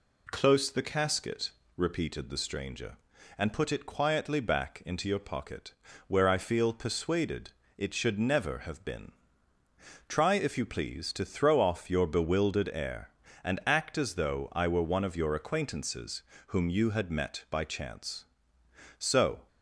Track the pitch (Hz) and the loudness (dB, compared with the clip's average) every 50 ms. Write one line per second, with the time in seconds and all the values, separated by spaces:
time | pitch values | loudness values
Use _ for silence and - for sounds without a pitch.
0 | _ _ _ _ _ - - - - 139 139 139 139 - - 131 135 - - 156 | _ _ _ _ _ -12 -4 4 6 6 6 6 4 0 -4 -4 -6 -2 -2 -2
1 | 151 143 - - - - - - - - _ _ _ _ _ - 87 82 - - | 0 0 -2 -4 -4 -6 -8 -8 -10 -10 _ _ _ _ _ 0 0 0 0 -2
2 | 85 76 - 73 67 60 69 69 - - - 71 67 65 62 - 62 53 - _ | -4 -2 -4 -8 -8 -6 -6 -8 -6 -6 -6 -8 -8 -8 -10 -10 -12 -12 -14 _
3 | _ _ _ - - - - - 101 104 - - 151 - 147 135 - - - - | _ _ _ -20 -20 -20 -4 -2 -2 0 2 0 0 0 0 -4 -4 -8 -4 0
4 | 143 151 156 151 - - 147 151 120 92 78 69 67 - _ - - - 90 87 | 0 2 2 0 0 0 -2 -2 2 2 0 0 0 -6 _ -14 -8 -8 -6 -4
5 | - 98 98 98 - - - 67 - - - - _ - _ _ _ - - - | -2 -2 -2 -2 -2 -6 -8 -8 -8 -8 -14 -14 _ -18 _ _ _ -20 -20 -20
6 | - _ 98 95 95 95 95 92 - - 117 117 117 113 113 - - 117 - - | -6 _ 4 6 6 6 6 4 2 0 2 2 2 2 0 -2 -6 -6 -6 -4
7 | - - 165 170 156 101 67 60 - - _ _ _ _ _ - 98 95 - - | -2 -2 -2 -2 -2 -2 -4 -8 -10 -16 _ _ _ _ _ -4 -4 -4 -2 0
8 | - 120 104 101 113 127 147 147 92 78 64 62 - 85 78 - - - 60 55 | 0 0 2 2 0 2 2 0 0 -2 -6 -6 -8 -10 -12 -8 -8 -8 -8 -8
9 | 50 - _ _ _ _ _ _ _ _ _ _ _ _ _ _ - - - - | -12 -16 _ _ _ _ _ _ _ _ _ _ _ _ _ _ -20 -20 -20 -20
10 | _ _ - - 156 180 202 196 - 143 - - 117 - - - 76 62 - 80 | _ _ 2 4 4 4 4 4 2 0 0 -2 -4 -2 -2 -4 -4 -4 -6 -8
11 | - - - - 98 - - - 139 147 156 135 104 90 85 - - - 90 90 | -8 -8 -4 -4 -6 -6 -2 4 4 6 6 8 6 4 2 0 -4 0 2 2
12 | 90 80 78 87 82 80 90 98 101 101 92 104 98 - - 80 71 65 62 55 | 4 4 4 2 4 4 4 4 4 4 4 2 0 0 -2 -4 -4 -4 -6 -8
13 | 52 - _ _ _ - - - - 87 95 - - - 143 160 - - - 160 | -12 -18 _ _ _ -20 -20 -8 -4 -4 -4 -2 0 0 0 0 0 -2 -2 -2
14 | 143 104 - 87 80 73 69 69 69 - - 85 87 87 85 87 85 80 90 95 | -2 -2 -2 -2 0 0 0 -4 -6 -4 -2 0 2 2 2 2 2 2 2 0
15 | 98 95 80 85 80 76 76 76 - - 156 160 151 - - 76 67 - - 60 | 0 -2 -2 -2 0 0 0 -2 -4 -4 -4 -4 -4 -4 -6 -6 -6 -6 -8 -8
16 | 58 55 - - _ _ - - - - - 95 87 87 87 104 113 113 104 110 | -8 -10 -12 -12 _ _ -20 -20 -14 -2 0 0 2 2 2 2 2 2 2 -2
17 | 101 85 82 73 69 - - - - _ - 78 80 - - - 73 62 55 50 | -2 -2 -2 -2 -2 -4 -6 -14 -8 _ -4 -4 -4 -4 -6 -8 -8 -10 -10 -12
18 | - - - - - _ _ _ _ _ _ _ _ _ _ - - - - _ | -12 -12 -12 -12 -14 _ _ _ _ _ _ _ _ _ _ -20 -20 -20 -14 _
19 | - - - 131 107 69 - - - _ _ _ | -2 2 4 4 4 4 0 -4 -14 _ _ _